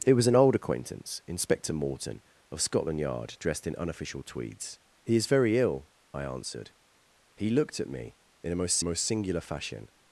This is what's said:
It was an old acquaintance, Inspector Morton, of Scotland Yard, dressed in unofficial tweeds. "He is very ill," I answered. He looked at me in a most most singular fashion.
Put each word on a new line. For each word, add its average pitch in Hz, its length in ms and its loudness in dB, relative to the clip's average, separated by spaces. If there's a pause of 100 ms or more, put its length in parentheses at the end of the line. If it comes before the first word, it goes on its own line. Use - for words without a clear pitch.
It 131 100 6
was 120 120 6
an 120 100 6
old 131 200 8
acquaintance, - 720 -4
Inspector - 440 0
Morton, 69 520 -4 (280)
of 78 100 -6
Scotland 80 380 0
Yard, 62 400 -4
dressed - 280 -4
in 80 80 -4
unofficial 80 480 -8
tweeds. - 560 -10 (240)
"He 113 120 2
is 113 120 2
very 123 320 4
ill," 73 300 0 (220)
I 71 120 -6
answered. 60 480 -8 (680)
He 107 140 0
looked 143 280 0
at - 100 -4
me 60 260 -10 (260)
in 82 100 -4
a 87 40 0
most 90 260 0
most 85 260 -2
singular 95 340 0
fashion. 62 480 -8 (240)